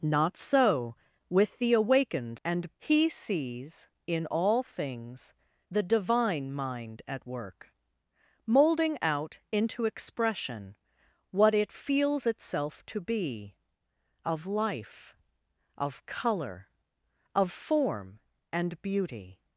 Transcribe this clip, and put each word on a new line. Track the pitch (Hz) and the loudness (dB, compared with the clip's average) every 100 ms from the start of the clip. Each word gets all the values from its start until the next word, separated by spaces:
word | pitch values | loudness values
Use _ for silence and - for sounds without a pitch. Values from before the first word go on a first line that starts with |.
Not | 151 151 160 | 2 2 2
so | - - 269 247 143 120 - _ _ _ | -2 2 4 4 2 -4 -10 _ _ _
with | 180 208 - | 2 2 0
the | 240 | 2
awakened | 233 214 262 269 143 117 117 | 4 6 4 2 -4 -6 -6
and. | 170 175 165 _ | -2 -2 -4 _
He | - 302 320 | 2 4 4
sees | - - 180 127 120 143 - - _ - | -2 -4 -2 -2 -8 -12 -16 -20 _ -4
in | 165 165 | -2 0
all | 160 190 233 | 0 2 2
things | 254 - 143 120 117 127 - _ _ _ _ | -2 -6 -6 -6 -10 -14 -16 _ _ _ _
the | 208 | -4
Divine | 185 220 185 233 233 156 135 | 2 0 2 2 2 -2 -4
Mind | 139 135 123 113 110 - | -4 -4 -6 -10 -12 -8
at | 135 | -8
work | 123 127 101 _ - _ _ _ _ _ _ _ - | -6 -8 -8 _ -20 _ _ _ _ _ _ _ 4
molding | 247 311 320 320 302 | 6 6 6 0 0
out | 160 147 156 - _ | 0 0 -4 -12 _
into | 208 220 - 220 | -2 0 -2 -4
expression | - - - 226 208 - 113 98 104 _ _ _ _ _ | -4 -10 -2 -2 -2 -6 -8 -10 -16 _ _ _ _ _
what | 180 214 | 4 4
it | 214 208 | 4 -2
feels | - - 277 285 285 233 | -6 0 2 2 2 -2
itself | 220 - 160 147 - | -4 -4 -4 -4 -6
to | - 214 | -8 -8
be | 175 226 165 113 101 _ _ _ _ _ _ _ | -4 -2 -2 -4 -10 _ _ _ _ _ _ _
of | 160 160 | -4 -4
life, | 175 208 214 139 101 - - _ _ _ _ _ _ - | -2 -2 -2 -4 -10 -18 -20 _ _ _ _ _ _ -6
of | 143 - - | -6 -6 -12
color, | - 240 202 123 90 - _ _ _ _ _ _ | -2 0 0 -4 -8 -16 _ _ _ _ _ _
of | 196 185 | 0 0
form | - - 302 254 110 95 104 _ _ _ | -2 0 2 2 -2 -8 -18 _ _ _
and | 170 175 170 | -4 -4 -4
beauty. | 196 196 180 113 92 92 _ | -4 -2 -2 -8 -12 -20 _